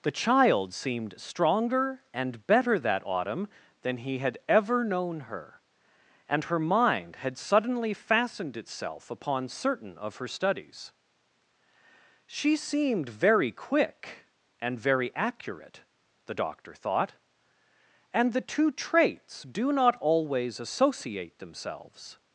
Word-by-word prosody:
The 150 - +1
child 235 - +4
seemed 115 -2 -4
stronger 240 +10 +1
and 125 -3 -5
better 230 0 +5
that 95 - 0
autumn 100 - -3 0.3
than 125 0 -2
he 130 +2 -5
had 130 -1 -2
ever 240 +3 +4
known 180 -5 -2
her, 115 -5 -12 0.7
and 145 +1 +1
her 170 0 0
mind 160 - +2
had 130 -1 -5
suddenly 225 - +2
fastened 220 - 0
itself 115 - -9
upon 130 -3 -3
certain 175 - -4
of 105 0 -9
her 125 - -7
studies. 190 - -3 1.3
She 300 +1 +1
seemed 285 - -1
very 110 -2 +4
quick - - -2 0.3
and 120 +1 -3
very 130 0 +1
accurate, 235 +4 -5 0.5
the - - -7
doctor - - -6
thought, - - -1 1.0
and 240 0 +3
the 255 - -1
two 305 0 +2
traits 330 - +1
do 215 - -1
not 250 -3 +5
always 145 - 0
associate 115 - -1
themselves. 85 -5 -12
165 Hz, 120 wpm, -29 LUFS, -, 1.3 s, better